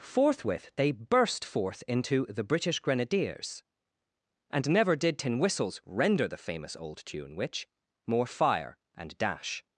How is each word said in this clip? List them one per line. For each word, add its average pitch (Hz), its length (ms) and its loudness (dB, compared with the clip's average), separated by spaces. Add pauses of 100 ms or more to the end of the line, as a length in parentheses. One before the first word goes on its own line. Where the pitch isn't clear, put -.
Forthwith 254 720 2
they 147 160 4
burst 202 540 2
forth 95 420 -2
into 127 400 0
"The 107 160 -4
British 160 360 0
Grenadiers?" 127 840 -2 (880)
and 139 200 0
never 185 260 4
did 160 220 0
tin 123 220 0
whistles 143 460 0
render 135 420 2
the 80 100 -8
famous 80 380 -8
old 78 300 -10
tune 73 300 -10
which 113 320 -6 (400)
more 117 180 2
fire, 101 520 0 (180)
and 82 220 -12
dash. - 460 -4 (140)